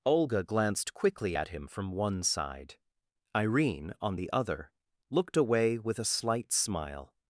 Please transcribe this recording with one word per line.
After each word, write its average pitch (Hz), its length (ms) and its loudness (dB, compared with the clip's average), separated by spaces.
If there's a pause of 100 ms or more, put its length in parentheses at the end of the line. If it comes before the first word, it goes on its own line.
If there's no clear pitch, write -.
Olga 135 380 4
glanced 107 500 0
quickly 107 440 0
at 76 140 0
him 73 180 -8
from 98 240 -6
one 95 320 0
side; 69 520 -4 (600)
Irene, 107 680 0
on 98 160 -2
the 90 180 -4
other, 82 380 -2 (400)
looked 175 260 0
away 117 420 4
with 110 200 -2
a 113 60 -4
slight 113 480 -2
smile. 73 640 -4 (160)